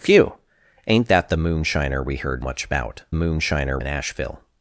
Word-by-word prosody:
"Phew! - - +6 0.5
ain't 115 +2 +4
that 90 -2 +5
the - - +2
moonshiner 80 -4 0
we 70 0 -4
heard 65 -1 -5
much 65 0 -5
about - - -4
moonshiner 80 -5 0
in 65 0 -6
Asheville?" 70 -1 -5
75 Hz, 155 wpm, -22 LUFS, 65-85 Hz, 0.5 s, Phew